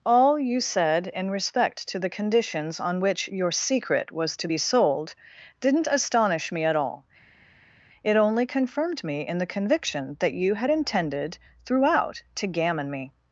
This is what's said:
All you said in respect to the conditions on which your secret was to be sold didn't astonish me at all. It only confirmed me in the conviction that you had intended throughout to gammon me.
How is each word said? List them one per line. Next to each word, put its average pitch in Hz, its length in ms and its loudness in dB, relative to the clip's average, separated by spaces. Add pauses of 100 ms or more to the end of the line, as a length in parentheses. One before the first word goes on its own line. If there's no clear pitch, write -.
All 262 360 6
you 247 220 0
said 170 480 2
in 190 200 -4
respect 196 600 -2
to 190 100 -6
the 180 100 -2
conditions 208 720 -2
on 180 220 -2
which 190 260 0
your 180 260 -2
secret - 580 -2
was 160 280 -4
to 175 100 -6
be 165 100 -2
sold 156 600 0 (440)
didn't 285 280 2
astonish 220 640 0
me 160 120 -2
at 160 120 2
all. - 320 -4 (960)
It 214 140 4
only 220 280 4
confirmed 269 580 -2
me 147 240 -4
in 175 120 -2
the 180 80 -2
conviction 196 720 -2
that 175 140 0
you 185 200 0
had 233 180 -2
intended 175 680 -2 (280)
throughout 254 580 0 (120)
to - 120 -4
gammon 160 440 -2
me. 135 220 -10 (180)